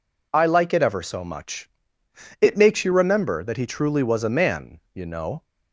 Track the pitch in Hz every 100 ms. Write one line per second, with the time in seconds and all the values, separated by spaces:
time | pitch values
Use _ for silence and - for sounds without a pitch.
0 | _ _ _ 151 165 170 175 175 127 101
1 | 87 95 87 78 - - - _ _ _
2 | _ - - - 208 - 214 214 185 180
3 | 180 208 151 80 98 113 123 - 147 147
4 | 120 113 110 127 175 82 62 65 _ 92
5 | 85 82 80 151 _ _ _